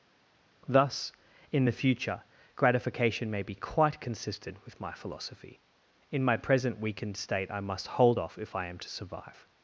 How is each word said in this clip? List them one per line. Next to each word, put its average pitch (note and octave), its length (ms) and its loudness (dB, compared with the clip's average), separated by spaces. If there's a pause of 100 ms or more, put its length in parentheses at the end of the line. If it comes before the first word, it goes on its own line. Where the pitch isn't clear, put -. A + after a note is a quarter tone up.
(680)
Thus, C3+ 440 4 (400)
in C3+ 140 4
the B2 80 4
future, A#2 500 0 (340)
gratification A#2+ 760 2
may G#2 120 -2
be G2 120 -6
quite - 460 0
consistent - 640 -8
with - 160 -20
my F2 120 -8
philosophy; - 680 -12 (500)
in C3+ 140 0
my B2 120 4
present B2 440 2
weakened G#2+ 360 -4
state G2 340 -4
I G2+ 100 -4
must G2 280 -4
hold A#2+ 320 6
off E2 200 -6
if G#2 180 -8
I F2+ 120 -4
am F2 100 -10
to - 120 -14
survive. - 580 -12 (160)